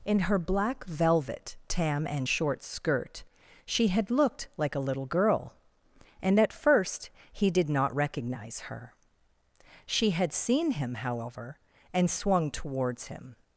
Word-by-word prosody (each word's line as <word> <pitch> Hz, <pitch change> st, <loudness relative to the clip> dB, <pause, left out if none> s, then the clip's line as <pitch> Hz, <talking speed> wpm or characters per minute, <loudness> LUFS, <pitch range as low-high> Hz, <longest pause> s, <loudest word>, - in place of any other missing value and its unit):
In 210 Hz, -1 st, +3 dB
her 195 Hz, +2 st, +2 dB
black 200 Hz, +9 st, -1 dB
velvet 165 Hz, -3 st, 0 dB
tam 155 Hz, -3 st, -1 dB
and 140 Hz, -3 st, -3 dB
short 145 Hz, +1 st, 0 dB
skirt -, -, -3 dB, 0.4 s
she 230 Hz, -2 st, +3 dB
had 205 Hz, +2 st, 0 dB
looked 270 Hz, -1 st, +2 dB
like 150 Hz, -1 st, -1 dB
a 140 Hz, -, -2 dB
little 135 Hz, 0 st, -3 dB
girl, 190 Hz, +9 st, +1 dB, 0.7 s
and 195 Hz, +3 st, +4 dB
at 220 Hz, -, +4 dB
first 295 Hz, -, +3 dB, 0.2 s
he 200 Hz, -2 st, +2 dB
did 180 Hz, -4 st, +2 dB
not 135 Hz, -2 st, +1 dB
recognize 125 Hz, -5 st, -4 dB
her. -, -, -12 dB, 0.9 s
She 220 Hz, -3 st, +2 dB
had 175 Hz, -3 st, 0 dB
seen 285 Hz, -, +1 dB
him, 125 Hz, -, -4 dB
however, 120 Hz, +2 st, -7 dB, 0.3 s
and 180 Hz, -1 st, +3 dB
swung 180 Hz, -7 st, +1 dB
towards 125 Hz, -1 st, -4 dB
him. 125 Hz, -3 st, -14 dB
165 Hz, 140 wpm, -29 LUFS, 135-200 Hz, 0.9 s, and